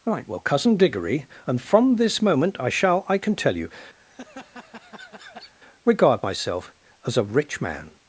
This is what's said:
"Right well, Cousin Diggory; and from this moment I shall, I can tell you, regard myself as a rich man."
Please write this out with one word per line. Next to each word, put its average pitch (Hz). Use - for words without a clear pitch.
"Right 196
well, 95
Cousin 208
Diggory; 127
and 127
from 240
this 220
moment 185
I 127
shall, 185
I 196
can 208
tell 107
you, 82
regard 156
myself 90
as 127
a 117
rich 113
man." 78